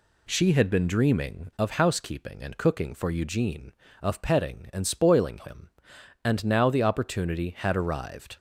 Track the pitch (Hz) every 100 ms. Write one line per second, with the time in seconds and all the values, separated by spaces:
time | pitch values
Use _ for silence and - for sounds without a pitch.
0 | _ _ - - 185 139 98 98 90 101
1 | 139 101 69 50 95 - 107 - 170 -
2 | - 73 - - 69 - 165 - 71 -
3 | 87 82 78 101 117 - - _ - -
4 | 98 - - 160 76 58 - 95 92 -
5 | 170 160 80 53 - - - _ _ -
6 | - _ 117 110 107 110 123 135 110 110
7 | 120 - 87 85 87 - 98 92 85 76
8 | 62 - - -